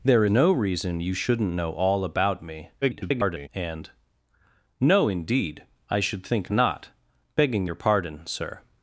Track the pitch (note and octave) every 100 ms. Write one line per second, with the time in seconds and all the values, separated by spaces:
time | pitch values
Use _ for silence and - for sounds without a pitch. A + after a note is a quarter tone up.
0 | C3 A#2+ G#2 G#2+ E3+ E3 G2+ F2 F2+ E2+
1 | F2 F#2 - A#2+ G2 F2+ E2 - F#2 G2
2 | F#2 E2+ G2 F#2+ E2 D#2+ E2 _ C3+ -
3 | F2+ B2+ G2+ E2 C#2+ G2 E2+ D#2+ D#2+ _
4 | _ _ _ _ _ _ _ _ C3+ G3
5 | C3 F#2 E2 C3 E2+ - - _ _ G#2
6 | - G2 - A2+ F2 G#2 A#2+ C#2+ - _
7 | _ _ _ - D3 A2 F2+ E2 A2 G#2
8 | E2+ D#2 E2 - D#2+ - _ _